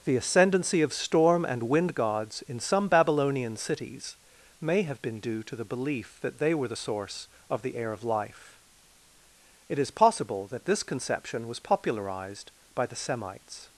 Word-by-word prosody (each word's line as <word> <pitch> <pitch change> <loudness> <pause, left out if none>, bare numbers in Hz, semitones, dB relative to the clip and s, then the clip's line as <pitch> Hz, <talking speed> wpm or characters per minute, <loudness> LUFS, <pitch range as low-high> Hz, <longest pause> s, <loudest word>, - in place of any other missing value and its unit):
The 140 - +2
ascendancy 185 - +5
of 150 -4 +2
storm 170 0 +5
and 120 -5 -3
wind 165 +4 +3
gods 110 -3 -2
in 120 - -8
some 195 - +2
Babylonian 140 - +4
cities 105 - -6 0.4
may 170 +6 +2
have 145 -9 -6
been 115 -4 -5
due 110 0 -5
to - - -11
the 115 - -8
belief 130 +1 -5
that - - -5
they 155 +2 +3
were 135 -5 -1
the 115 - -7
source 105 -3 -6 0.2
of - - -2
the 130 - -5
"air 115 -2 -4
of 110 - -11
life". 110 -3 -4 1.1
It 155 - -4
is 140 - +1
possible 220 - +3
that 125 - -9
this 200 +4 +2
conception 125 -4 -4
was 120 +1 -7
popularized 100 - -3 0.2
by - - +1
the - - -15
Semites. - - -7
130 Hz, 170 wpm, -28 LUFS, 110-165 Hz, 1.1 s, ascendancy